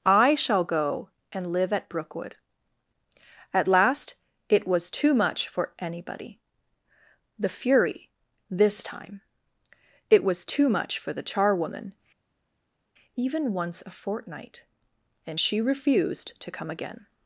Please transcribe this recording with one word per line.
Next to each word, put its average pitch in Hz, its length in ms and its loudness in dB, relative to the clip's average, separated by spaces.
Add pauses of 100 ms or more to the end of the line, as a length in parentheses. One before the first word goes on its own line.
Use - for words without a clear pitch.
I 214 280 6
shall 220 300 2
go 156 460 -2 (220)
and 180 220 -6
live 185 180 0
at - 180 -4
Brookwood." - 460 -8 (1160)
At 190 140 2
last 190 480 2 (340)
it 202 180 4
was 175 220 0
too 294 240 2
much 208 340 0
for - 300 -6
anybody - 640 -10 (1000)
(the 202 120 -2
fury, 240 600 0 (400)
this 202 320 2
time). - 400 -10 (880)
It 214 140 6
was 180 220 0
too 285 240 2
much - 280 -2
for - 160 -8
the - 100 -8
charwoman, 196 680 0 (1200)
even 262 380 -2
once 175 320 -4
a 185 40 -16
fortnight, - 760 -10 (600)
and 160 140 -4
she 214 240 0
refused 262 800 0
to - 120 -10
come 160 200 -10
again. - 340 -12 (200)